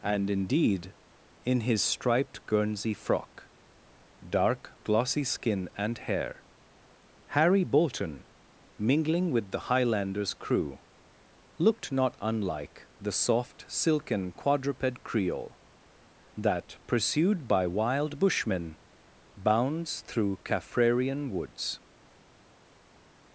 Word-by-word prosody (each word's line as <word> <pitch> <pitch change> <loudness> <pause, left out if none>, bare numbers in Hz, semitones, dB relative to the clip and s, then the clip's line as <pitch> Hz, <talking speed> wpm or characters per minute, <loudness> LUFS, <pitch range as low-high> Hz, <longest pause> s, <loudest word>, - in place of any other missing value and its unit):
And 100 -1 0
indeed, 95 - +1 0.5
in 125 0 +2
his 110 -3 +2
striped 125 +7 +1
Guernsey 105 0 0
frock, - - -3 0.8
dark - - +1
glossy 125 +7 +2
skin 105 -8 -1
and 105 +3 -2
hair, - - -4 0.8
Harry 175 +6 +5
Bolton, 120 - +1 0.5
mingling 160 +10 +2
with 115 -9 -1
the - - -5
Highlander's 105 -6 +1
crew, 70 -2 -2 0.8
looked 215 -4 +2
not 130 -1 +1
unlike 100 -9 -3
the 105 0 -4
soft, 120 +5 +1
silken 140 - 0
quadruped 135 +1 -1
creole, 100 -6 -2 0.8
that, - - -1
pursued 155 - +2
by 95 -1 +3
wild 130 - 0
Bushmen, 85 - +1 0.6
bounds 125 - +1
through 100 -4 -2
Caffrarian 125 +3 +1
woods. - - -4
120 Hz, 95 wpm, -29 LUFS, 100-140 Hz, 0.8 s, Harry